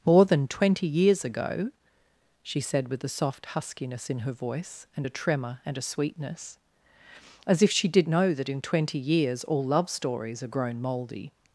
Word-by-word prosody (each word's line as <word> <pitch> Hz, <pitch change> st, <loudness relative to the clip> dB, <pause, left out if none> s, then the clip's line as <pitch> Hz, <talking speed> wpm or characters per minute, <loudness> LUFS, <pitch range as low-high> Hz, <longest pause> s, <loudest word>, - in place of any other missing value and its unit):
"More 180 Hz, +4 st, +10 dB
than 165 Hz, -8 st, +3 dB
twenty 190 Hz, +4 st, +2 dB
years 180 Hz, +5 st, +5 dB
ago," 175 Hz, -, -4 dB, 0.7 s
she 150 Hz, -, -4 dB
said 140 Hz, -1 st, -1 dB
with 135 Hz, +2 st, -6 dB
a 140 Hz, -, -3 dB
soft 135 Hz, -1 st, -3 dB
huskiness 130 Hz, -6 st, -7 dB
in 135 Hz, -3 st, -3 dB
her 130 Hz, +4 st, -4 dB
voice, 125 Hz, +8 st, -8 dB
and 140 Hz, -3 st, -3 dB
a 135 Hz, -, -4 dB
tremor 130 Hz, -6 st, -2 dB
and 140 Hz, -, -5 dB
a 130 Hz, -, -6 dB
sweetness, 150 Hz, +4 st, -5 dB, 0.9 s
as 190 Hz, -1 st, +4 dB
if 205 Hz, -, +8 dB
she 200 Hz, -, +3 dB
did 170 Hz, -1 st, +5 dB
know 175 Hz, +2 st, +4 dB
that 135 Hz, -2 st, -5 dB
in 135 Hz, 0 st, -4 dB
twenty 155 Hz, 0 st, 0 dB
years 140 Hz, -3 st, +1 dB
all 145 Hz, -4 st, -1 dB
love 155 Hz, +7 st, +2 dB
stories 120 Hz, -4 st, -4 dB
are 130 Hz, -, -7 dB
grown 120 Hz, -1 st, -4 dB
mouldy. 125 Hz, -1 st, -6 dB
140 Hz, 180 wpm, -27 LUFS, 130-170 Hz, 0.9 s, More